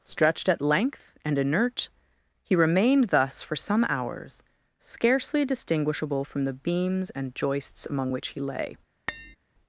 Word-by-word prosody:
Stretched 160 +3 +2
at 170 - +3
length 190 - +1
and 150 -2 0
inert, 175 - +1 0.5
he 190 - +2
remained 195 +10 +5
thus 135 -4 +2
for 155 - -5
some 210 +10 +2
hours, - - -5 0.4
scarcely 270 +4 +1
distinguishable 155 - -1
from 140 -1 -3
the 135 - -2
beams 180 +6 -1
and 135 -1 -7
joists 140 0 -3
among 135 -2 -2
which 130 - -3
he 140 - -8
lay. 135 0 -5
155 Hz, 135 wpm, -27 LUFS, 140-205 Hz, 0.5 s, remained